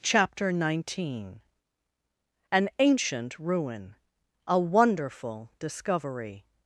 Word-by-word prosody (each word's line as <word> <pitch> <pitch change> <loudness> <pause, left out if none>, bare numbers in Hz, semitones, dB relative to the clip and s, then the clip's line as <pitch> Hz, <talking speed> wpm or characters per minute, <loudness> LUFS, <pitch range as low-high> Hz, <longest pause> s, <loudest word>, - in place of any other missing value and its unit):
CHAPTER 200 -3 +3
nineteen. 155 - -4 1.1
An 195 +1 +4
Ancient 150 - +2
Ruin; 140 - -4 0.5
A 180 0 +4
Wonderful 155 - +1
Discovery. 140 - -5
160 Hz, 70 wpm, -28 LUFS, 120-190 Hz, 1.1 s, An